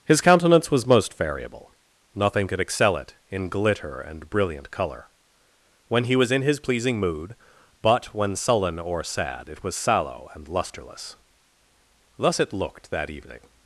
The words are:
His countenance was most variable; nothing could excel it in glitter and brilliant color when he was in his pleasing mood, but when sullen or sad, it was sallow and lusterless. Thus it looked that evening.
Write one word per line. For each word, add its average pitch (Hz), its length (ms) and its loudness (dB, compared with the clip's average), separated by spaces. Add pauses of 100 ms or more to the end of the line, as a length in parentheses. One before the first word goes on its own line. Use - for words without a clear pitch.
His 156 160 4
countenance 170 500 6
was 123 160 0
most 120 260 6
variable; - 640 -8 (400)
nothing 101 320 0
could 90 120 -6
excel 95 380 2
it - 200 -14 (120)
in 95 200 -6
glitter 98 520 -2
and 78 300 -14
brilliant 85 400 -2
color 69 400 -6 (760)
when 120 160 2
he 127 100 2
was 127 160 4
in 135 100 2
his 139 180 0
pleasing 120 400 -2
mood, 87 360 -4 (480)
but 117 220 4
when 101 300 -2
sullen 92 440 0
or 85 240 -6
sad, 65 440 -8
it 78 140 -14
was 92 140 -6
sallow 76 580 -2
and 76 140 -16
lusterless. - 680 -8 (1000)
Thus 151 220 0
it 156 140 -2
looked 92 360 -8
that 78 220 -6
evening. 67 300 -16 (240)